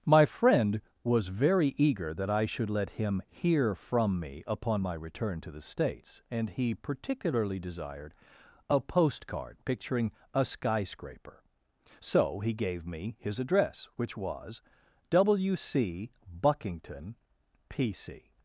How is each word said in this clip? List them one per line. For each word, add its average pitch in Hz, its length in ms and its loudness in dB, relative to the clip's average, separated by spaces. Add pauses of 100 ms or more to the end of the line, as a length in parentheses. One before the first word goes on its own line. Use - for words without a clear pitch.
My 151 200 10
friend 120 560 2 (220)
was 117 240 2
very 143 480 2
eager 98 380 2
that 95 160 -2
I 107 160 2
should 110 240 -4
let 104 200 0
him 101 380 -2
"hear 143 460 2
from" 107 440 0
me 73 280 -8
upon 107 340 -2
my 92 140 -2
return 82 460 -6
to 80 100 -12
the 78 120 -12
States, - 680 -6
and 113 200 -2
he 120 240 -2
particularly 127 840 -2
desired 76 560 -8 (560)
a 139 100 4
postcard 90 840 0
picturing 120 480 -2 (220)
a 135 100 2
skyscraper. - 1000 -4 (580)
So 92 380 2
he 113 120 -2
gave 92 340 -4
me 87 340 -8
his 104 200 -6
address, 165 560 0
which 117 220 -6
was: 92 440 -8 (500)
"W. 190 440 4
C. 101 560 -2 (160)
Buckington, 87 880 -2 (540)
P. 117 240 -2
C. - 400 -14 (100)